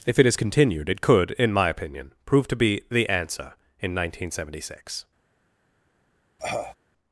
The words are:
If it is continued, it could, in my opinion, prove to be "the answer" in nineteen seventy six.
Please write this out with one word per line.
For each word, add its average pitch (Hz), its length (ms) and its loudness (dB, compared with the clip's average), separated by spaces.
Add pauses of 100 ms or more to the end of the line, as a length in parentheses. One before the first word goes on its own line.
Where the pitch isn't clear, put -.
If - 140 2
it 139 80 8
is 120 100 4
continued, 104 540 2
it - 120 -2
could, 95 300 4
in 117 220 0
my 95 160 2
opinion, 69 440 -10 (120)
prove 139 220 2
to - 80 -4
be 113 340 0
"the 117 180 0
answer" - 460 -4 (260)
in 92 140 -4
nineteen 87 380 -4
seventy - 480 -10
six. - 260 -14 (2000)